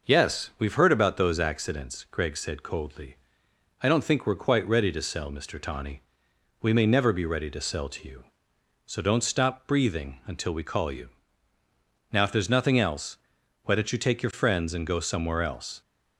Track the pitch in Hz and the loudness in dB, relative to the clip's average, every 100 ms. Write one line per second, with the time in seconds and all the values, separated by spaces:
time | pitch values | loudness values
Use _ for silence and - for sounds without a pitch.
0 | - 151 104 - - _ 107 135 180 123 | 6 4 6 0 -10 _ -2 4 6 6
1 | 98 - 90 82 78 78 - 73 67 - | 4 4 2 2 -2 -2 -8 -8 -10 -14
2 | - - 82 73 - 76 - 87 76 - | -10 -4 -4 -4 -8 -10 -6 -6 -6 -12
3 | 71 - _ _ _ _ _ _ 131 156 | -16 -18 _ _ _ _ _ _ 0 0
4 | - 143 - 92 - 117 95 113 101 78 | 2 0 0 -2 2 2 4 2 2 -2
5 | - 82 73 69 - 73 - 71 69 71 | -6 -6 -6 -8 -10 -10 -8 -6 -8 -12
6 | _ _ _ _ _ _ 113 117 107 127 | _ _ _ _ _ _ 2 4 6 6
7 | 123 90 85 80 76 76 - 85 69 - | 4 0 -2 -2 -4 -6 -6 -4 -6 -10
8 | - 69 - _ _ _ _ _ - - | -14 -18 -20 _ _ _ _ _ -10 -2
9 | 98 117 - - 131 - - 143 123 82 | 2 2 0 2 0 0 0 2 2 -2
10 | 71 69 - 82 92 82 80 107 78 65 | -8 -12 -10 -6 -4 -4 -2 -2 -2 -4
11 | 60 _ _ _ _ _ _ _ _ _ | -12 _ _ _ _ _ _ _ _ _
12 | _ 104 101 113 92 127 139 127 92 73 | _ 0 2 0 2 2 4 2 2 -2
13 | - - _ _ _ _ - 104 107 117 | -10 -14 _ _ _ _ 0 0 0 0
14 | 131 117 113 - 123 90 82 85 80 85 | 0 0 -4 0 2 2 0 -4 -2 -2
15 | - 90 82 82 82 64 - - _ _ | -2 -2 0 0 -2 -4 -12 -16 _ _
16 | _ | _